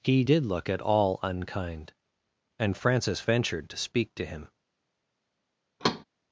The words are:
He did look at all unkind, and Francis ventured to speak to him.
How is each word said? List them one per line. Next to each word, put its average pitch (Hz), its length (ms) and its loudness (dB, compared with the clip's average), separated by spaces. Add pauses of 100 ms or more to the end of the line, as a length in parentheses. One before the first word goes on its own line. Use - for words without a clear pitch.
He 131 200 4
did 139 240 4
look 92 240 -2
at 95 120 -2
all 101 400 2
unkind, 90 720 -6 (640)
and 104 180 0
Francis 120 440 0
ventured 113 500 0
to - 60 -14
speak - 400 -4
to 82 100 -6
him. 76 240 -12 (1800)